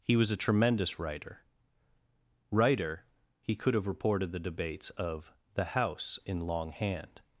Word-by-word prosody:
He 120 +4 +5
was 115 -2 +5
a 105 - +1
tremendous 110 -1 +4
writer 75 -2 -7 1.1
writer. - - +3 0.3
He 110 - -2
could 130 +5 +2
have 105 -3 +1
reported 95 -2 0
the 90 - -3
debates 85 -2 -4
of 85 -2 -5 0.2
the - - 0
"House" - - 0
in 85 -3 -4
long 85 -1 -2
hand. 95 -5 -4
95 Hz, 145 wpm, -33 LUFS, 85-105 Hz, 1.1 s, He